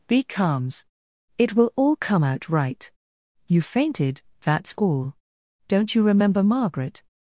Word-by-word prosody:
"Be 250 +2 +3
calms. 145 - -2 0.5
It 235 -2 +2
will 235 0 +4
all 280 +3 +3
come 200 - +1
out 135 +1 -3
right. 145 -5 -2 0.6
You 175 -1 +3
fainted, 170 - -2 0.2
that's 155 +4 -1
all. 140 -9 -1 0.5
Don't 210 +4 +1
you 225 - +4
remember, 205 -1 +4
Margaret?" 205 - -1
200 Hz, 135 wpm, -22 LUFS, 145-235 Hz, 0.6 s, will